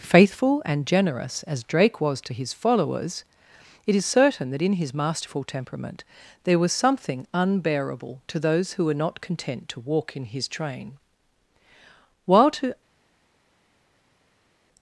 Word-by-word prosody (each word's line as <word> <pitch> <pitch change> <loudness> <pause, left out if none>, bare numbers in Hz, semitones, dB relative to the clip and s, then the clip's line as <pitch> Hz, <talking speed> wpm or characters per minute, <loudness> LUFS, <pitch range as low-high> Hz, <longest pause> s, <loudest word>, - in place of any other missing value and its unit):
Faithful 230 +11 +6
and 145 -2 -2
generous 180 -4 0
as 145 -9 -6
Drake 180 - +3
was 145 -5 -1
to - - -10
his 125 -1 -6
followers, 190 -6 0 0.6
it 210 - +2
is 200 -3 +1
certain 260 - +4
that 140 +3 -6
in 190 +3 +2
his 160 -8 -4
masterful 150 -1 -3
temperament 100 - -10 0.4
there 180 -1 +4
was 175 0 +2
something 250 - 0
unbearable 160 -9 -1
to 165 - -5
those 160 +4 0
who 180 - -1
were 155 -1 0
not 155 +3 -4
content 155 -8 -7
to - - -9
walk 150 +3 -3
in 135 - -8
his 125 +2 -5
train. 140 -3 -9 1.3
While 215 +10 +8
to 265 -4 -4
160 Hz, 140 wpm, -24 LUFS, 140-190 Hz, 1.3 s, While